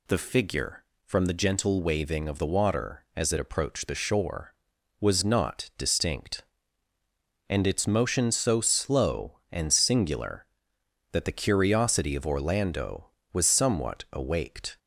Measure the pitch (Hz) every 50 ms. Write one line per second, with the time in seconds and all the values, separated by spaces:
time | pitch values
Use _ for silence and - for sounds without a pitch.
0 | _ - 101 90 - - - 131 107 90 - 71 - - - - _ _ _ _
1 | _ _ - 98 92 90 90 85 98 95 98 92 - 101 98 95 85 85 78 78
2 | 78 73 80 78 78 76 73 - 82 76 87 98 104 101 85 65 53 - - -
3 | _ _ _ 82 82 - 85 78 67 _ - - 76 - _ - - - 73 -
4 | - - 107 104 92 78 - - - - _ _ _ _ _ _ _ _ _ _
5 | 104 104 98 92 - 104 117 113 76 57 - - - - _ - 69 - - -
6 | - 85 71 - - - - - _ _ _ _ _ _ _ _ _ _ _ _
7 | _ _ _ _ _ _ _ _ _ _ 98 101 95 98 92 - - 104 101 110
8 | 123 127 - 139 120 117 113 - - 120 113 113 110 - - - - - 139 139
9 | 113 78 60 50 50 - - _ _ _ - 87 80 76 - - - - 123 123
10 | 98 76 71 58 57 50 50 - - _ _ _ _ _ _ _ _ _ _ _
11 | _ _ - 87 - 82 - - - 107 101 98 95 98 104 110 117 117 - -
12 | 80 76 69 69 67 76 71 69 69 80 92 104 101 92 71 69 64 50 50 -
13 | - _ _ _ _ _ - 92 82 - - - 135 135 107 78 64 57 50 -
14 | - _ - 69 65 65 82 85 73 - _ - - - - _ _